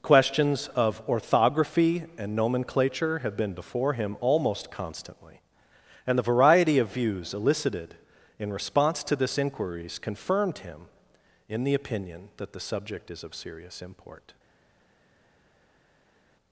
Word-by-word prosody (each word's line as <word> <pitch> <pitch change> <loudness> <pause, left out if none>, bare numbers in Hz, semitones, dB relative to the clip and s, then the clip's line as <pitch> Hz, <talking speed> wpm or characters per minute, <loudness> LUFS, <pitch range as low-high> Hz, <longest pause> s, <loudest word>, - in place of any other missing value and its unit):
Questions 140 +1 +5
of 110 -4 +1
orthography 165 +2 +3
and 105 +1 -6
nomenclature 130 +6 0
have 100 - -5
been 105 -3 -2
before 125 +10 -2
him 105 -5 -4
almost 130 -5 +1
constantly, - - -11 0.7
and 125 0 +2
the 125 - +2
variety 145 +5 +7
of 115 -6 0
views 100 -8 -3
elicited 125 - -1 0.4
in 105 -1 -5
response 145 +10 +1
to 145 - 0
this 135 -1 -1
inquiries 90 -12 -4
confirmed 185 - -2
him 85 -2 -15 0.6
in 110 +4 -4
the 140 0 +2
opinion 100 -9 -7
that - - -9
the - - -13
subject - - -7
is - - -11
of - - -13
serious 85 +3 -12
import. 90 +1 -19
125 Hz, 125 wpm, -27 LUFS, 100-145 Hz, 0.7 s, variety